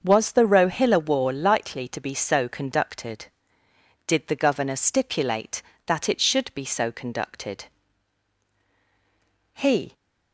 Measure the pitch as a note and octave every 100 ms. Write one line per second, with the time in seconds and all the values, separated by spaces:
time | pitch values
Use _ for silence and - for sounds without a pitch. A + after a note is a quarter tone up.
0 | F3+ G3+ G#3+ - A3+ G3 F3+ - B3+ F#3+
1 | D#3 C#3+ C3 C3+ F3+ A3 - C#3+ B2+ -
2 | C3+ A#2+ - D3 B2 - C#3 D3+ - -
3 | A#2 A2 - _ _ _ _ _ _ _
4 | - D#3+ - D3+ D3 C#3+ C#3 C3+ - C4+
5 | - - C3 A2 - - _ _ - D#3+
6 | - - - C4 C4 - C3+ - A#2 -
7 | B2 A#2 - - G#2+ G2 - _ _ _
8 | _ _ _ _ _ _ _ _ _ _
9 | _ _ _ _ _ - C#4 A3 G2+ _
10 | _ _ _